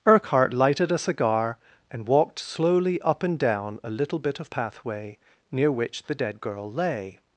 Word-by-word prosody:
Urquhart 140 -13 +6
lighted 140 +7 +3
a 175 - +3
cigar, 115 - 0 0.3
and 115 -4 -10
walked 145 +5 +4
slowly 180 +2 +1
up 160 +1 0
and 175 -3 0
down 105 -5 -1
a 115 - -9
little 145 +9 -2
bit 145 0 -3
of 165 - -11
pathway 105 -2 -7 0.3
near 140 +3 +3
which 120 -3 -4
the 150 - -3
dead 105 -7 -4
girl 100 0 -8
lay. 150 - -4
135 Hz, 170 wpm, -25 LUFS, 110-165 Hz, 0.3 s, Urquhart